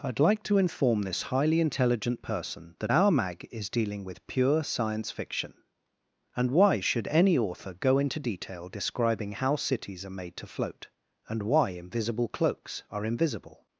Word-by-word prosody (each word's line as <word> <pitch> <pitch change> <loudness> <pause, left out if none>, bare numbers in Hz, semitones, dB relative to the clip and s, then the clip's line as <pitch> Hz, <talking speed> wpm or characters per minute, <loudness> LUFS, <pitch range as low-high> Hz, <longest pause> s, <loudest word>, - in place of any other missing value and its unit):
I'd 130 -2 -4
like 210 +9 +5
to 205 - +3
inform 140 - +2
this 95 -3 -3
highly 150 +5 +3
intelligent 120 -6 +1
person 85 -4 -6
that 110 +2 0
our 190 +10 +6
mag 95 - 0
is 110 -4 -6
dealing 105 -4 -2
with 95 -1 -11
pure 135 +5 +2
Science 110 -6 -2
Fiction, - - -5 0.7
and 125 0 +1
why 195 +6 +6
should 115 -4 +1
any 170 +2 +5
author 95 -4 -3
go 130 +9 +3
into 140 +2 0
detail 95 -8 -6
describing 110 +1 -1
how 130 +7 +1
cities 100 -10 -3
are 95 0 -9
made 90 -2 -9
to - - -8
float - - -6 0.4
and 110 -2 -3
why 140 +1 +4
invisible 110 +6 -3
cloaks - - -2
are 105 +1 -4
invisible? 115 - -2
115 Hz, 165 wpm, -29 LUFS, 100-140 Hz, 0.7 s, our